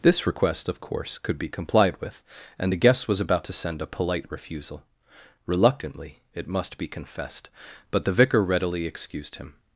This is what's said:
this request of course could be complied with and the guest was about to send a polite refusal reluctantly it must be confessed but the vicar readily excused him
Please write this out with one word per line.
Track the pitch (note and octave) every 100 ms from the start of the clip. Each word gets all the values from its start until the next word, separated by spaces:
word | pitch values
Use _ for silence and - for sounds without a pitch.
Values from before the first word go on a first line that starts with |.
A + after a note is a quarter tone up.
this | - -
request | - - F2+ D#2+ -
of | -
course | - D2 D2 -
could | - D2+
be | D#2
complied | - E2+ A2 G2 -
with | - - _ - - -
and | F#2+
the | F2+
guest | A#2+ C3 -
was | G2
about | F2 F2+
to | -
send | - E2+ D#2
a | D#2
polite | - F2 F2 -
refusal | D2 - D#2 D2 D2+ _ _ _ - - _ -
reluctantly | F2+ A#2+ C3+ D2 C2+ D2 - _
it | F2 D#2+
must | F#2 F2+ -
be | E2
confessed | - D2+ - C#2+ - - - - - _
but | G2+
the | G2
vicar | F#2 C3+ A2+
readily | F#2 F2+ F2+ F2
excused | E2 - - D2+ C#2+ -
him | C#2+ - _